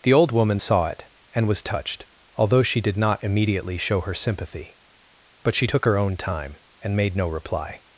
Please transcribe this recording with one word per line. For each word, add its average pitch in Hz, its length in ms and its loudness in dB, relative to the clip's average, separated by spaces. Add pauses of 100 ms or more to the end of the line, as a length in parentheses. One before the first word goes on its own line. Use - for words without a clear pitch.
The 127 100 6
old 147 180 6
woman 107 280 2
saw 90 300 2
it, - 200 -10 (260)
and 113 160 0
was 104 140 0
touched, - 440 -8 (300)
although 117 260 4
she 117 180 0
did 101 160 -2
not 107 280 0
immediately 98 520 0
show 92 260 -2
her 95 120 -6
sympathy. - 600 -6 (680)
But 120 140 0
she 123 100 0
took 131 220 0
her 107 120 4
own 98 200 0
time, 76 400 -6 (260)
and 101 140 -4
made 101 180 0
no 92 140 0
reply. 80 540 -8 (160)